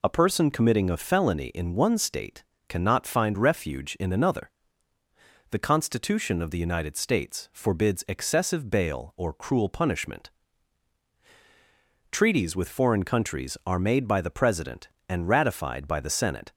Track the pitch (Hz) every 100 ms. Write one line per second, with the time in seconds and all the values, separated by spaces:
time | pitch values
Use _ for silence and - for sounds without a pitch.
0 | - - 175 - 156 - 117 107 92 85
1 | - 185 160 78 64 - 87 90 196 226
2 | - - 53 - _ _ _ 85 95 123
3 | - 123 107 98 127 170 - 67 73 -
4 | 92 92 175 - - _ _ _ _ _
5 | _ _ _ _ _ 104 - 156 - -
6 | - 208 - 87 82 85 85 85 76 -
7 | - 117 67 - - - - 165 107 92
8 | - 95 - 160 180 170 117 107 85 65
9 | 69 - 87 - - 131 101 - 165 80
10 | - 50 - _ _ _ _ _ _ _
11 | _ _ _ _ _ _ _ _ _ _
12 | _ - 220 175 85 87 87 - 127 107
13 | 90 120 95 69 65 - - 90 101 131
14 | 113 101 85 - 123 87 67 58 - _
15 | - 90 85 131 139 - 69 60 73 76
16 | 73 - 107 60 -